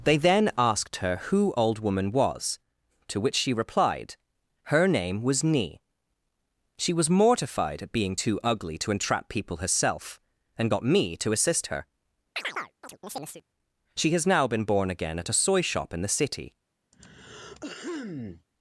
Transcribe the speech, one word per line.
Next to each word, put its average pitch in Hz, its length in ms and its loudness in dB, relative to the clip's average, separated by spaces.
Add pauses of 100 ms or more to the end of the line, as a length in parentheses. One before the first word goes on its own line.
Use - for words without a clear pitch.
They 151 140 4
then 180 400 4
asked 117 400 0
her 90 200 0
who 175 380 0
old 113 240 2
woman 98 320 0
was; 104 480 0 (480)
to - 120 -4
which - 160 0
she - 180 0
replied, 107 640 0 (480)
"Her 165 240 4
name 104 340 0
was 135 220 2
Ni. 147 360 2 (960)
She - 160 -2
was 165 160 2
mortified 170 760 2
at - 80 -12
being 95 240 0
too 101 300 0
ugly 95 360 -2
to - 120 -2
entrap 104 360 -2
people 92 300 -4
herself, 87 640 -2 (360)
and 113 140 0
got 101 160 0
me 120 320 2
to 110 160 -2
assist - 340 0
her. 69 200 -8 (2000)
She 160 160 2
has 165 140 0
now 170 220 4
been 113 180 0
born 98 240 2
again 85 300 -4
at 85 100 -6
a 110 40 -2
soy 190 280 2
shop - 320 -4
in 85 80 -4
the 101 80 -2
city." - 460 -4 (2000)